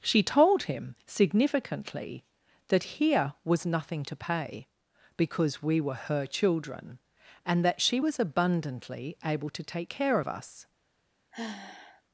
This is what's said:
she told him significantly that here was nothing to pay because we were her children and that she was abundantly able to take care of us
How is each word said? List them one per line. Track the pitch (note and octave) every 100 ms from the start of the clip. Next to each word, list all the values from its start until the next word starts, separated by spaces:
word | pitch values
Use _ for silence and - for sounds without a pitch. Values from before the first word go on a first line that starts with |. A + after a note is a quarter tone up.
she | - A3
told | G3 C#4 E4+ G4+
him | - B2 C3 -
significantly | - - F#3 G3+ C#4+ C#4 - C#3+ - C#3+ - B2+ _ _ _ _ _
that | F#3
here | - - D#4 B3+ C#3 -
was | E3 E3+
nothing | F3 E3 - D3+
to | C#3
pay | D3 - E3+ B2+ G#2+ - _ _ _ _
because | - E3 - D#3 -
we | D3+ D#3+
were | C#3+
her | B2 - D3
children | C3+ - G3+ E3 C#3+ F2 - B2 _ _ - -
and | - F3
that | F3 -
she | - B3
was | D#4 C#4+
abundantly | G3 F3 F3 F3 D3 B2+ - B2 C3+ -
able | D#3+ D3+ D3
to | -
take | D#3 F3 F3
care | - C#4 A#3
of | E3+
us | - - - - _ _ _ _ _ _ - A3+ G3+ G3 - - _ _